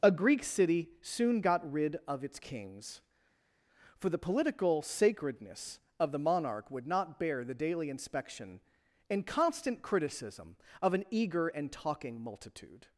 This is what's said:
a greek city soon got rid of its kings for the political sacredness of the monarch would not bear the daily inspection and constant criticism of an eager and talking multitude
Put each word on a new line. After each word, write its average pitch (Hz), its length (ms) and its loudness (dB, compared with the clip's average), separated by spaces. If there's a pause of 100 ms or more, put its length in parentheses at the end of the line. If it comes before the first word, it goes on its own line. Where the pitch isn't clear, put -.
a 202 60 12
greek 202 340 6
city 170 500 2 (100)
soon 240 380 2
got 175 300 2
rid 151 360 0
of 139 160 -4
its - 160 -10
kings 101 640 -12 (960)
for 190 120 -2
the 165 100 0
political 185 640 2
sacredness 143 1000 0 (180)
of 147 140 2
the 147 60 -4
monarch 147 520 0
would 131 160 -6
not 175 320 -2
bear 147 240 -2
the 127 120 -6
daily 156 340 -2
inspection 127 720 -8 (500)
and 202 160 0
constant 311 560 0
criticism 110 720 -2 (260)
of 185 120 4
an 190 180 0
eager 175 380 0
and 147 240 -6
talking 127 480 -6
multitude - 680 -14 (100)